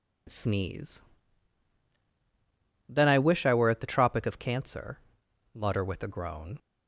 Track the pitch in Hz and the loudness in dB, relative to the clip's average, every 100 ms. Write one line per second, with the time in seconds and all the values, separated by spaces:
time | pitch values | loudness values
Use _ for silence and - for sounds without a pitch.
0 | _ _ - - 113 101 90 - 151 - | _ _ -8 -4 0 -2 -2 -8 -14 -16
1 | _ _ _ _ _ _ _ _ _ _ | _ _ _ _ _ _ _ _ _ _
2 | _ _ _ _ _ _ _ _ - 131 | _ _ _ _ _ _ _ _ -6 2
3 | 147 139 143 175 135 120 113 113 - - | 6 6 4 2 2 4 4 2 -2 2
4 | 123 117 110 - - 123 - - - 139 | 4 2 -4 -6 -4 -4 -4 -10 -10 -14
5 | _ _ _ _ _ 117 104 95 95 87 | _ _ _ _ _ -4 -2 0 -2 -4
6 | 104 98 85 78 82 135 _ _ | -6 -6 -8 -8 -12 -12 _ _